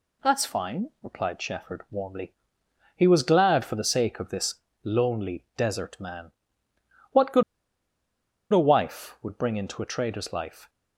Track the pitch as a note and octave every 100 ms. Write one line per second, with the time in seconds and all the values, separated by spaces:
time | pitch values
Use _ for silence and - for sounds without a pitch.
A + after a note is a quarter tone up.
0 | _ _ C4 C4+ - G#2 F2+ C#3+ B3+ _
1 | - - F#2 - - F2 - F2+ - G2+
2 | F#2+ F#2+ F#2+ _ _ _ _ _ _ _
3 | F3+ E3+ C3+ E3 G3 D#3 - G#2+ - C3
4 | A#2+ - A2+ - - - _ _ G#2 A2
5 | B2 A2+ F#2+ F2 _ - A2+ G2 F#2 -
6 | F#2+ F2 E2 _ _ _ _ _ _ _
7 | _ C4+ C4+ C4 - _ _ _ _ _
8 | _ _ _ _ _ G3 D3 C#3 E2+ -
9 | - - G#2+ - B2 G#2+ F#2+ - A2 -
10 | A#2+ G#2 - F2 D#2+ - - _ _